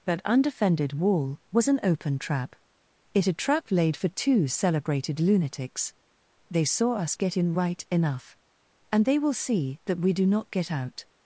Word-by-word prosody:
That 175 -2 -1
undefended 205 - +2
wall 150 -4 0
was 235 +5 +3
an 280 -1 +4
open 155 -6 0
trap. 135 -4 -4 0.6
It 200 -2 +2
a 185 - +3
trap 285 - -1
laid 165 -4 +3
for 185 - -1
two 215 - +2
celebrated 150 -2 -1
lunatics. 160 -8 0 0.6
They 165 -3 +1
saw 230 - +2
us 170 -8 -1
get 190 -1 -2
in 175 -2 +1
right 180 0 -2
enough. 155 -7 -1 0.5
And 215 0 +4
they 275 +3 +3
will 295 -1 +1
see 170 - -2
that 185 -3 -2
we 185 +2 +2
do 190 +1 +1
not 210 +3 +1
get 180 -3 -3
out." 130 -5 -6
180 Hz, 170 wpm, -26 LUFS, 150-210 Hz, 0.6 s, an